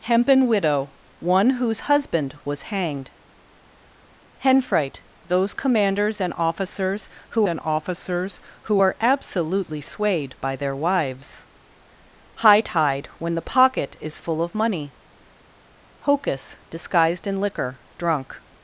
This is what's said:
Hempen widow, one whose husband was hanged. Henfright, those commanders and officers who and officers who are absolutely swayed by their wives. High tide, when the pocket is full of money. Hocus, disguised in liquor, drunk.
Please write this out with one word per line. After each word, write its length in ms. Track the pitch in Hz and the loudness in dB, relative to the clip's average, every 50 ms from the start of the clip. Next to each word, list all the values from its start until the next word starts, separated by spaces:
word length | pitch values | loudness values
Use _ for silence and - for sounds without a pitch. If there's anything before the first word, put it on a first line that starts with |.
Hempen 460 | - - 240 233 240 277 269 262 262 | 0 2 2 2 4 6 4 4 4
widow, 460 | 240 226 202 160 156 147 139 135 143 - _ _ _ - _ | 4 2 2 2 2 2 0 -2 -4 -10 _ _ _ -18 _
one 320 | 160 175 180 185 208 247 | 0 2 4 4 4 4
whose 300 | 262 240 247 226 226 - | 2 2 0 -2 -2 -4
husband 540 | - - 285 294 269 - - 160 143 135 - - - | 2 2 2 2 2 0 -2 -2 -2 -2 -8 -8 -6
was 200 | 143 147 - - | -6 -6 -6 -6
hanged. 480 | - 214 196 185 160 143 139 131 - - _ _ _ _ _ _ _ _ _ _ - _ _ - - _ - - - - _ _ - _ - - | -6 -4 -2 -2 -2 -4 -6 -10 -12 -18 _ _ _ _ _ _ _ _ _ _ -20 _ _ -20 -20 _ -20 -20 -20 -20 _ _ -20 _ 0 2
Henfright, 580 | 269 262 269 247 - 202 165 143 135 - - - - _ - - | 4 4 4 4 2 0 0 0 0 -6 -14 -20 -20 _ -20 -4
those 260 | - 180 185 190 208 - | 0 2 2 2 0 -2
commanders 680 | - - 269 247 220 202 196 196 202 208 214 214 - | -2 0 2 4 4 4 2 2 0 0 -2 0 -2
and 140 | 196 175 - | -4 -4 -2
officers 720 | - 165 165 165 - 190 175 - - 190 185 196 214 - - - - - - | 0 0 0 0 0 -4 -6 -2 -2 -2 -2 -2 -4 -8 -14 -20 -20 -20 -4
who 160 | - 233 214 | 0 0 2
and 140 | 190 165 - - | 2 0 -2 -2
officers 760 | 160 156 156 - - 175 - - - 180 175 185 196 - - - - - - | -2 -2 -2 -2 -4 -8 -6 -4 -4 -2 -2 -2 -4 -8 -14 -20 -20 -20 -18
who 160 | - - 214 196 | -2 0 2 4
are 180 | 196 185 - - | 4 2 2 2
absolutely 800 | 220 247 269 269 - - - 190 160 156 180 202 185 - 156 151 | 2 2 2 0 -2 -6 -4 -2 -2 0 -2 -2 -2 -4 -6 -8
swayed 560 | 143 - - - 208 208 196 160 143 127 - - | -8 -10 -4 -2 0 0 0 0 -2 -6 -8 -6
by 140 | - 135 135 | -4 -4 -4
their 220 | 127 143 139 139 | -2 -4 -4 -4
wives. 720 | 135 151 175 190 180 151 135 131 131 139 - - - - _ _ - - _ - _ - _ - _ - - - - - - - | -2 0 0 2 2 0 -2 -4 -8 -12 -16 -16 -18 -20 _ _ -20 -20 _ -20 _ -20 _ -20 _ -20 -20 -20 -20 -20 -20 -12
High 260 | - - 220 208 214 | 2 4 6 6 6
tide, 480 | 220 - - 170 156 143 135 139 139 - - - | 2 0 0 2 2 2 0 -2 -6 -12 -12 -6
when 160 | 160 170 170 | -4 -2 -2
the 80 | 165 | -4
pocket 540 | - - - 262 262 262 - 190 143 - - - | -4 -2 2 4 2 4 2 -2 -4 -4 -8 -10
is 180 | - 160 - - | -10 -10 -10 -8
full 220 | - 175 160 156 | -6 -4 -2 -2
of 140 | 170 170 - | -2 -4 -2
money. 400 | 214 220 226 208 156 143 143 _ - _ - - _ - - _ _ _ _ _ _ _ _ - _ _ _ _ _ | -2 -2 -2 -2 -4 -6 -10 _ -20 _ -20 -20 _ -20 -20 _ _ _ _ _ _ _ _ -20 _ _ _ _ _
Hocus, 580 | - - 285 285 - 180 139 135 - - - - - - | 0 0 0 2 2 -2 -4 -4 -6 -14 -16 -18 -14 -12
disguised 560 | - 165 - - - 175 165 165 175 180 - | -10 -10 -8 0 2 2 2 2 0 -2 -4
in 140 | 202 196 190 | -4 -2 -2
liquor, 400 | 196 202 - - 139 127 135 - - - - - | -2 -2 -2 -4 -4 -4 -6 -10 -20 -20 -10 -4
drunk. 380 | 170 170 160 139 135 - - - - - - _ | -2 -2 0 -2 -4 -8 -14 -20 -20 -20 -20 _